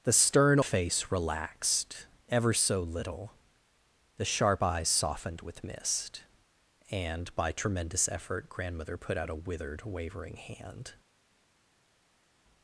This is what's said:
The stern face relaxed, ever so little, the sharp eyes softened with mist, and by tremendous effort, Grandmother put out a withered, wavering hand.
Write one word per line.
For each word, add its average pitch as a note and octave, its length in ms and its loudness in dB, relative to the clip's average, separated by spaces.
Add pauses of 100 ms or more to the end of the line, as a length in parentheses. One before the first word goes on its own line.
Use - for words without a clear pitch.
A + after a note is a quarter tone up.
The A#2+ 100 4
stern C#3+ 500 8
face - 480 0
relaxed, - 920 -2 (240)
ever A#2 240 4
so G2 260 2
little, E2+ 540 -6 (840)
the G#2+ 80 -2
sharp G2+ 400 4
eyes E2+ 260 2
softened E2 520 0
with - 240 -12
mist, - 580 -6 (720)
and F2 420 -4
by E2 160 0
tremendous F2 580 0
effort, F#2+ 400 -6
Grandmother F2+ 480 -6
put F#2 220 -4
out E2+ 100 -4
a E2+ 60 -6
withered, D#2+ 500 -8
wavering E2+ 520 -8
hand. - 580 -14 (1700)